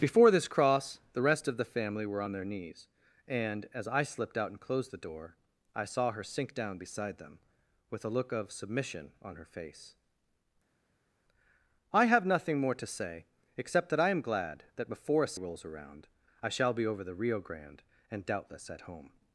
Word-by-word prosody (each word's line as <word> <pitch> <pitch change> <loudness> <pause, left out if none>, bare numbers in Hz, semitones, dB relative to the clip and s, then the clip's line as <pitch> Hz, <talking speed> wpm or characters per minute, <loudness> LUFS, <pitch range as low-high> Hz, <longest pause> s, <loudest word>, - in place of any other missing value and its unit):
Before 225 - +10
this 185 -4 +4
cross 135 -2 +4 0.2
the 125 - -1
rest 155 +2 +4
of 135 -4 -1
the 125 - -3
family 105 -2 -2
were 100 0 -3
on 100 -1 -4
their 95 -1 -5
knees, 95 -5 -9 0.4
and 110 -5 -2
as 110 - -6
I 135 +5 +3
slipped 140 -4 -5
out 105 -3 -1
and 100 - -14
closed 130 +3 -3
the 95 - -11
door 80 +1 -12 0.4
I - - -2
saw 125 -2 0
her 105 -1 -8
sink 135 +6 -5
down 105 -7 -5
beside 95 +2 -7
them, - - -18 0.5
with - - -8
a 110 +2 -3
look 130 0 -1
of 110 -4 -3
submission 100 - -5
on - - -13
her - - -15
face. - - -14 2.0
I 215 +5 +8
have 240 -2 +7
nothing 165 -6 +2
more 130 -2 +2
to - - -8
say, 85 -4 -7 0.3
except 175 -1 +1
that 155 0 +3
I 170 - +7
am 185 -6 +2
glad 85 - -3
that - - -5
before 150 +1 +2
a - - -4
rolls 90 -3 -9
around 75 -1 -14 0.3
I - - 0
shall 125 -1 +2
be 115 0 -1
over 105 -3 -2
the 90 0 -9
Rio 115 +2 0
Grande 75 -6 -13 0.3
and - - -7
doubtless - - -5
at - - -13
home. - - -15
110 Hz, 195 wpm, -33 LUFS, 95-135 Hz, 2.0 s, Before